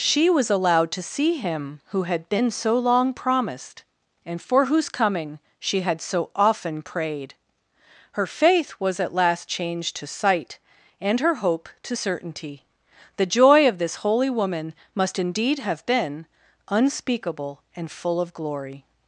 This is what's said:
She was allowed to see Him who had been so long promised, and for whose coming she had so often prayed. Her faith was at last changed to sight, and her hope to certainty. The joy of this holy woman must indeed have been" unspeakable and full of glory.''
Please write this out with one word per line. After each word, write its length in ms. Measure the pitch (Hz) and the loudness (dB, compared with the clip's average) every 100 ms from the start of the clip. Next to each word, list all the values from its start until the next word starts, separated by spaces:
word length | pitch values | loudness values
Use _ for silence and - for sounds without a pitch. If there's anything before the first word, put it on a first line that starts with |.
She 280 | - 285 339 | 0 2 4
was 180 | 330 233 | 4 2
allowed 400 | 196 185 165 165 | 2 4 4 2
to 100 | 180 | -4
see 340 | 175 - 311 330 | -8 -2 0 0
Him 420 | 175 156 143 147 _ | -2 -4 -6 -10 _
who 140 | 196 175 | -4 0
had 180 | 170 160 | -2 0
been 220 | 208 247 | 0 0
so 260 | - 220 | 0 0
long 380 | 240 240 247 262 | 2 2 2 2
promised, 720 | 254 262 262 208 127 - - _ _ _ _ | -2 -2 0 -2 -8 -14 -20 _ _ _ _
and 160 | - 170 | -10 -10
for 240 | - 254 | 2 2
whose 240 | 254 320 302 | 4 0 0
coming 480 | - 220 185 151 151 _ _ | 0 0 0 -6 -12 _ _
she 220 | - 190 | -4 -2
had 200 | 180 170 | -2 -4
so 300 | - 180 - | -2 -2 -2
often 460 | - 208 214 170 156 | 2 2 2 -6 -8
prayed. 540 | - 175 160 147 135 - _ _ _ _ _ - _ | -8 -6 -4 -6 -10 -16 _ _ _ _ _ -20 _
Her 120 | - | -4
faith 480 | 185 - 311 359 277 - | -4 4 4 4 0 -4
was 200 | 190 180 | -2 -2
at 140 | 175 | -2
last 340 | 180 175 170 - | 2 2 2 -6
changed 480 | - 170 170 165 - | -6 -4 -4 -6 -8
to 100 | 147 | -12
sight, 500 | - 202 180 - - _ _ _ _ | -2 0 0 -2 -18 _ _ _ _
and 200 | 196 240 | -2 0
her 160 | 320 | 0
hope 340 | 269 185 165 - - | 0 0 -2 -6 -18
to 120 | - | -8
certainty. 720 | 240 202 180 175 156 151 139 _ _ _ _ - - | -4 -4 -4 -8 -10 -12 -14 _ _ _ _ -18 -2
The 100 | 185 | 0
joy 400 | 226 262 294 285 | 6 8 8 6
of 100 | 180 | 2
this 200 | 170 - | -4 -2
holy 320 | 214 226 269 | 0 2 2
woman 440 | 240 190 165 156 - _ | 0 -2 -2 -6 -12 _
must 240 | - 190 - | -2 -2 0
indeed 400 | 180 180 240 285 | -2 0 0 0
have 260 | 208 160 | -2 -4
been" 420 | - 254 156 147 160 _ _ _ - | 0 0 0 -6 -14 _ _ _ -2
unspeakable 960 | 202 269 - - 233 180 156 143 139 _ | 2 2 0 -4 -2 -4 -6 -8 -10 _
and 160 | - 165 | -10 -10
full 300 | - 175 170 | -4 -2 0
of 120 | 175 | -2
glory.'' 520 | 170 156 143 135 139 _ _ | -4 -6 -6 -8 -14 _ _